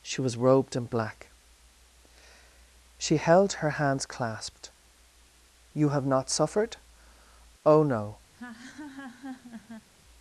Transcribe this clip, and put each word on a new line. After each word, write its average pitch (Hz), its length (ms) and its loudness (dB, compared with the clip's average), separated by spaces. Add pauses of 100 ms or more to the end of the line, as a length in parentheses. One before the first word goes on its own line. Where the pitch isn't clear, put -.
She - 200 -8
was 123 160 -2
robed 131 380 4
in 123 100 -4
black. 113 460 -6 (1700)
She - 200 0
held 185 360 4
her 151 180 -4
hands 139 360 -2
clasped. - 640 -10 (1000)
'You 151 160 2
have 139 180 -2
not 131 240 0
suffered?' 214 460 0 (920)
'Oh, 151 160 8
no.' 107 340 -2 (2000)